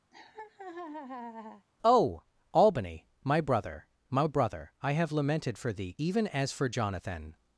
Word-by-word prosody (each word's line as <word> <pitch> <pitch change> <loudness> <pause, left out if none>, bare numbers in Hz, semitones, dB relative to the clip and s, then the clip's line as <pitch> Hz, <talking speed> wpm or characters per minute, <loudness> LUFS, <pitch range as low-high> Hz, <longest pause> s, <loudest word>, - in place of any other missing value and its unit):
Oh! 235 +2 +5 0.3
Albany, 85 - +4 0.2
my 145 +4 +3
brother, 130 -9 -2 0.2
my 140 +5 +3
brother, 145 -3 -2
I 140 +2 0
have 165 +1 0
lamented 150 -2 -1
for 120 - -4
thee 95 -2 -10
even 185 +9 0
as 140 -7 -2
for 135 -3 -1
Jonathan!" 90 -7 -5
140 Hz, 120 wpm, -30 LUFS, 100-155 Hz, 0.3 s, Oh